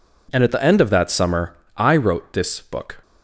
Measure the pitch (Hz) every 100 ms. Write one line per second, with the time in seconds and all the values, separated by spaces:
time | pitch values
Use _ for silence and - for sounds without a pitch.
0 | _ _ - 127 120 - 143 202 120 95
1 | 87 - 87 87 85 - _ - 123 160
2 | 107 85 - 98 90 - - - - -
3 | _ _